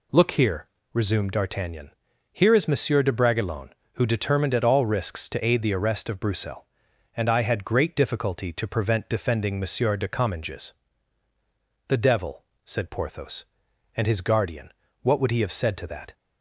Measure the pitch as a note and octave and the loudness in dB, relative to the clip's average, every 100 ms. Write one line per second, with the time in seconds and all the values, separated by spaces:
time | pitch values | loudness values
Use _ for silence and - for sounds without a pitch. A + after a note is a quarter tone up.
0 | _ D3 E3+ - A#2+ D#2 - _ _ A#2+ | _ 4 4 4 2 0 -10 _ _ -2
1 | G2+ G#2+ G2 G#2 F#2+ - F2+ D#2+ D2 _ | 2 2 2 -2 -2 -4 -6 -8 -14 _
2 | _ _ _ - G3+ A3 - C#3 - C#3+ | _ _ _ 2 4 6 4 0 4 4
3 | C3+ A#2 A#2+ A2+ F#2 D2+ C2+ _ _ - | 2 2 2 2 -2 -6 -12 _ _ -2
4 | A#2+ A2+ - C#3+ D3 B2 A#2 C#3 A#2 G#2 | 0 0 2 0 2 2 4 4 2 0
5 | - - - A#2 A2+ A#2+ A2 F#2+ G#2+ G#2+ | -2 -4 -4 -2 0 0 0 0 0 -2
6 | - G2 G#2+ F#2 D#2+ B1+ _ _ _ _ | -4 -4 -2 -2 -6 -10 _ _ _ _
7 | _ - A2+ A#2 G#2+ A2+ F#2+ A#2 E3 - | _ -4 0 2 0 -2 0 0 0 0
8 | C3 A2+ G#2 F2 F#2 - G#2+ A#2 G2+ A2+ | 0 0 -4 -4 -6 -6 -4 -2 0 -2
9 | - A2+ - A2+ G2+ G2 F#2+ - A#2 G2+ | -2 -4 -2 -2 -2 -2 -2 0 0 -2
10 | G2 - A#2+ E2+ D#2+ C#2 - _ _ _ | -4 -2 -2 -2 -8 -8 -8 _ _ _
11 | _ _ _ _ _ _ _ _ - C3 | _ _ _ _ _ _ _ _ -4 2
12 | B2+ A2+ E2+ - _ _ - - F2+ - | 2 2 -2 -10 _ _ -8 -6 -6 -6
13 | D#2 - C#2+ - - _ _ _ _ - | -6 -8 -10 -12 -12 _ _ _ _ -2
14 | A2 G#2 F2+ A2 F#2 D2+ - _ _ _ | 0 0 2 0 0 -6 -16 _ _ _
15 | B2 C3+ B2+ A#2+ G2+ - A#2 G2+ E2 C#2+ | 0 2 2 0 0 0 0 -2 -10 -12
16 | - - _ _ | -14 -20 _ _